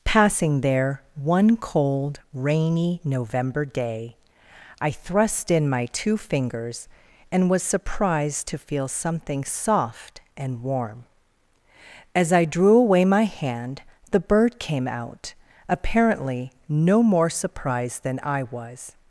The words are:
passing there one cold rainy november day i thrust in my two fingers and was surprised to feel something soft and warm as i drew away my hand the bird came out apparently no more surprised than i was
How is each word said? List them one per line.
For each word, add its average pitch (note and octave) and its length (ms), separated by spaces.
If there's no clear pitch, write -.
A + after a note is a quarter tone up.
passing F3 580
there C3+ 400
one F3+ 400
cold C#3 640
rainy D#3+ 680
november B2+ 640
day A#2 520
i D3+ 100
thrust G3+ 600
in D#3 180
my B2 240
two G#3+ 240
fingers A#2+ 720
and F#3 180
was F#3 140
surprised D#3+ 840
to D#3 100
feel C#3 300
something D#3 560
soft - 800
and C3 280
warm A#2+ 420
as F3+ 200
i F3 120
drew F#3 320
away G3 280
my G3 180
hand B2+ 600
the G3+ 80
bird G#3+ 400
came C3 280
out A#2+ 460
apparently C3+ 840
no E3+ 340
more F3+ 280
surprised B2 760
than C3 200
i C#3 200
was A#2+ 500